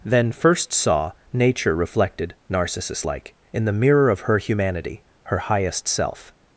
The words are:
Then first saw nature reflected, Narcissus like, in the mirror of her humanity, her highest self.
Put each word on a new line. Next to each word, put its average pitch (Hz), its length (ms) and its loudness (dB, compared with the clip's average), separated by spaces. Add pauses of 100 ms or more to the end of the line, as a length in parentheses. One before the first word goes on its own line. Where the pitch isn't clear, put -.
Then 117 280 2
first - 420 2
saw 80 380 0 (200)
nature 123 440 2
reflected, 87 600 -2 (140)
Narcissus 92 560 -4
like, 71 320 -8 (180)
in 113 120 -2
the 104 80 0
mirror 135 360 4
of 98 120 0
her 107 180 2
humanity, 95 640 -4 (200)
her 95 160 -4
highest 98 480 -2
self. - 460 -4 (220)